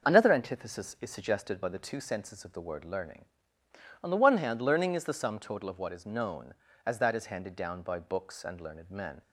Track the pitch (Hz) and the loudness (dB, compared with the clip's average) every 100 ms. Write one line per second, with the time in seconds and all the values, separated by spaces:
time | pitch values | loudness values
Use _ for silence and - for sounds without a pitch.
0 | 143 190 226 143 - 127 - - 98 - | 10 8 10 4 2 -8 -8 -8 -8 -10
1 | 110 - 98 101 - 92 92 92 - 143 | -10 -6 0 0 0 -4 -4 -6 -8 -10
2 | - 110 - 104 95 90 85 76 82 95 | -4 -6 -6 -16 -12 -10 -8 -8 -6 -8
3 | 82 - - _ _ _ _ - - - | -8 -14 -20 _ _ _ _ -20 -20 -12
4 | 170 190 269 233 131 117 127 151 180 175 | -2 6 8 8 2 2 4 4 4 0
5 | - 135 120 107 - 104 98 92 90 87 | -2 -2 -2 -2 -6 -6 -6 -6 -6 -6
6 | 104 113 113 78 60 - _ - - 117 | -6 -2 -2 -4 -12 -20 _ -6 -4 2
7 | 120 113 - 92 95 90 87 90 87 87 | 2 0 -4 -8 -8 -6 -4 -4 -6 -6
8 | 82 95 - - - 87 80 80 87 98 | -2 -4 -4 -10 -10 -10 -12 -12 -12 -8
9 | 90 67 _ | -8 -10 _